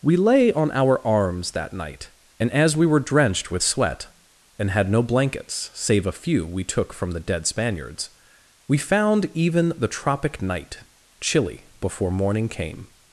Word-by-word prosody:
We 155 +4 +4
lay 235 +5 +6
on 155 -4 0
our 130 -1 +2
arms 90 -5 +1
that - - -6
night - - -11 0.3
and 115 +2 +1
as 150 +4 +4
we 165 +2 +5
were 155 -1 +5
drenched 135 - +2
with 90 0 -1
sweat, - - +1 0.5
and 100 -2 -2
had 100 -1 +1
no 115 +3 +3
blankets 130 +3 -1
save 100 -2 +1
a 95 - -2
few 150 - -2
we 95 +2 -6
took - - -3
from 90 - -6
the 85 - -6
dead 80 0 -4
Spaniards, 105 - -3 0.6
we 145 - +4
found 205 +3 +2
even 170 0 +2
the - - -1
tropic 140 +1 -3
night 90 -5 -6 0.3
chilly - - 0
before 90 -2 -3
morning 100 +4 0
came. 95 -8 -9
120 Hz, 170 wpm, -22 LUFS, 95-155 Hz, 0.6 s, lay